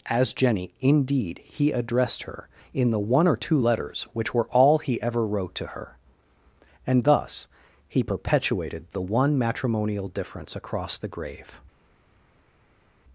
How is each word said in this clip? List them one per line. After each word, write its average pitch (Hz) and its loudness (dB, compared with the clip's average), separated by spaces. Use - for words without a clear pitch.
As 120 2
Jenny, 104 0
indeed, 135 2
he - -2
addressed 120 0
her - -12
in 123 2
the 110 0
one 123 2
or 139 2
two - 0
letters 117 0
which 113 -4
were 117 0
all 139 4
he 123 -2
ever 117 0
wrote 101 -2
to 82 -6
her; - -12
and 127 4
thus - 2
he 135 0
perpetuated 92 -2
the 95 -4
one 127 2
matrimonial 110 -2
difference 87 -8
across 92 -6
the 107 -8
grave. - -12